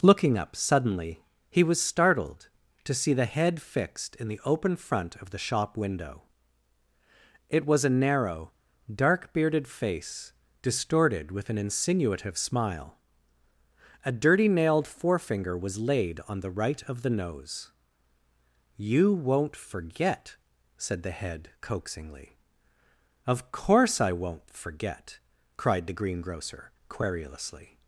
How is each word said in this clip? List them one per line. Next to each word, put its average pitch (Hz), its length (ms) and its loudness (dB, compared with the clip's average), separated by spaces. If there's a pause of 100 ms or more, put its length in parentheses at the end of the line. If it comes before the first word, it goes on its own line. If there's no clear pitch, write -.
Looking 180 320 8
up 92 200 -6
suddenly 95 640 0 (260)
he 175 160 2
was 165 160 2
startled 139 720 0 (360)
to 135 100 -2
see 147 180 0
the 127 140 2
head 160 360 0
fixed - 540 -6
in 113 140 -8
the 107 160 -6
open 160 320 0
front 90 400 -4
of 95 140 -16
the 101 80 -10
shop - 380 -2
window. 92 440 -6 (1300)
It 151 160 2
was 147 180 4
a 143 60 4
narrow 127 600 2 (420)
dark 151 400 2
bearded 156 340 2
face - 640 -6 (300)
distorted 123 720 0
with 101 160 -6
an 110 80 -2
insinuative 104 800 0
smile. 92 580 -4 (1080)
A 135 80 -2
dirty 165 340 6
nailed 160 400 4
forefinger 101 680 -2
was 95 220 -4
laid 110 500 0
on 101 100 -4
the 95 120 -6
right 110 360 -2
of 123 140 -8
the 127 100 0
nose. 85 640 -6 (1040)
"You 135 360 4
won't 147 440 0
forget," - 800 -6 (400)
said 87 260 -6
the 90 140 -8
head 82 320 -10 (100)
coaxingly. 78 760 -10 (920)
"Of 127 240 -2
course 226 480 4
I 98 140 2
won't 87 360 -6
forget," - 680 -10 (380)
cried 92 300 0
the 90 120 -8
greengrocer 87 720 -6 (160)
querulously. 80 880 -8 (120)